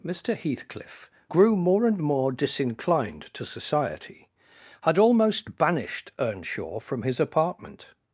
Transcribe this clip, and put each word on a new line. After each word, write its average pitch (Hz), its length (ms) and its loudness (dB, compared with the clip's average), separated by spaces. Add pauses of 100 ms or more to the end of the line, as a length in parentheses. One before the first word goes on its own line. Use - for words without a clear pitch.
Mister 180 300 -4
Heathcliff, - 760 -8 (160)
grew 208 300 6
more 185 280 2
and 220 140 0
more 139 320 0
disinclined 131 920 -2 (100)
to - 120 -10
society, - 840 -6 (540)
had 165 160 2
almost 220 580 4
banished - 600 -2
Earnshaw 98 640 -4
from 117 240 -6
his 127 160 -2
apartment. 156 680 -2 (240)